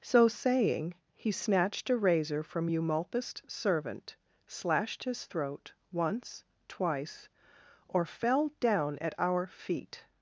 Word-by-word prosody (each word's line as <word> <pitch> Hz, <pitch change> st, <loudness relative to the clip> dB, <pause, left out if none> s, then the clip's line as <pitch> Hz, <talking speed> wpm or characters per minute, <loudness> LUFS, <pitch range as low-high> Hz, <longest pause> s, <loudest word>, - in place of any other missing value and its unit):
So 235 Hz, -2 st, +8 dB
saying, 225 Hz, -8 st, +1 dB, 0.2 s
he 220 Hz, -, -2 dB
snatched 195 Hz, +2 st, +1 dB
a 250 Hz, -, +5 dB
razor 165 Hz, -8 st, +3 dB
from 165 Hz, +1 st, -3 dB
Eumolpus' 165 Hz, +8 st, -1 dB
servant, -, -, -2 dB, 0.3 s
slashed -, -, -1 dB
his 250 Hz, -1 st, -4 dB
throat, 145 Hz, -4 st, -5 dB, 0.2 s
once, 175 Hz, +7 st, -2 dB, 0.2 s
twice, -, -, -3 dB, 0.6 s
or 180 Hz, -2 st, +1 dB
fell 265 Hz, -, +1 dB
down 175 Hz, -, +2 dB
at 165 Hz, -1 st, -2 dB
our 180 Hz, 0 st, +2 dB
feet! -, -, -7 dB
180 Hz, 115 wpm, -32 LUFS, 165-235 Hz, 0.6 s, So